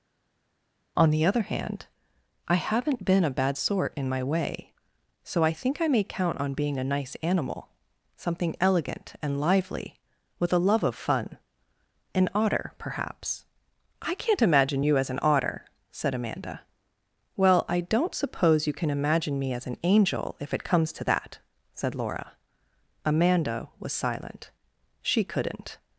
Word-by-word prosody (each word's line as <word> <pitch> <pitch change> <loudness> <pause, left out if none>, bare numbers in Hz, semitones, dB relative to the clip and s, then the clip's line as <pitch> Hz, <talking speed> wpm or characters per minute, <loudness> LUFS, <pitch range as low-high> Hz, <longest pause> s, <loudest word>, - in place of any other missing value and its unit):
On 160 -2 +7
the 155 +2 +3
other 220 +4 +3
hand, - - -5 0.6
I 175 - +5
haven't 235 - 0
been 190 -1 +5
a 150 - +1
bad 135 +1 0
sort 195 +6 0
in 135 -2 -3
my 130 0 -1
way, 150 +4 -3 0.5
so 170 - -1
I 160 0 +4
think 260 - -2
I 325 - +3
may 235 -8 +4
count 185 -6 -2
on 140 -1 -2
being 145 -1 -1
a 130 - -2
nice 140 0 -2
animal, 165 -5 -1 0.5
something 170 -1 -3
elegant 185 -4 +1
and 140 -1 -2
lively, 185 +4 0 0.4
with 175 0 0
a 180 - +5
love 205 +5 +3
of - - +1
fun. - - -2 0.8
An 185 -1 +4
otter, 215 0 +1
perhaps." - - -5 0.6
"I 345 - -2
can't 430 0 +1
imagine 140 - +5
you 145 -1 +4
as 135 -1 0
an 130 - -3
otter," 145 -4 +2 0.3
said 135 -2 -2
Amanda. 120 -2 -6 0.7
"Well, 185 -2 +5
I 175 0 +1
don't 225 - 0
suppose 160 - +3
you 150 - 0
can 160 -4 -2
imagine 145 +1 +1
me 135 -2 -2
as 125 +1 -6
an 125 - -5
angel, 195 +2 +3
if 145 0 -3
it - - -8
comes 160 -3 +3
to - - -7
that," - - -1 0.4
said - - -2
Laura. - - -5 0.7
Amanda 155 -6 +2
was - - -4
silent. - - -4 0.5
She - - +3
couldn't. - - -5
165 Hz, 155 wpm, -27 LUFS, 140-190 Hz, 0.8 s, On